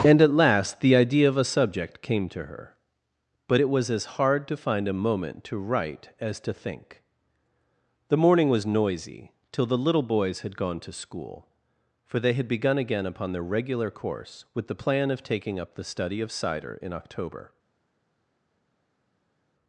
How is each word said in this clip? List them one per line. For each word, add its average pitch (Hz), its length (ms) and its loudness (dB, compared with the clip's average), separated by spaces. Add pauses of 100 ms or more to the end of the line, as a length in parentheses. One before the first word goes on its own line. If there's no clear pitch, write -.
And 151 160 10
at 156 120 8
last 131 500 4
the 131 140 6
idea 135 340 6
of 135 80 0
a 131 80 2
subject 98 560 -2
came 104 280 -2
to 82 160 -8
her! - 300 -16 (720)
But 139 140 4
it 139 100 2
was 127 220 0
as - 240 -4
hard 143 320 0
to 156 80 -4
find 104 320 -2
a 95 160 -2
moment 95 420 -2
to 113 120 -8
write 95 540 -6 (100)
as 110 200 -6
to 113 120 -6
think. - 500 -12 (1040)
The 147 100 2
morning 165 320 6
was 113 160 2
noisy, 98 680 -2 (180)
till 127 140 0
the 123 120 0
little 151 260 0
boys 107 360 -2
had 98 160 -10
gone 87 260 -4
to 82 120 -14
school; 76 560 -14 (560)
for 120 160 -4
they 120 120 2
had 123 140 -2
begun 123 300 0
again 110 280 -2
upon 92 280 -6
their 87 100 -4
regular 113 480 -4
course, - 600 -10
with 117 160 -6
the 107 120 -8
plan 139 300 0
of 127 100 -4
taking 101 380 -4
up 87 160 -10
the 98 80 -10
study 98 380 -6
of 110 100 -6
cider 78 440 -6
in 87 180 -10
October. - 600 -12 (2250)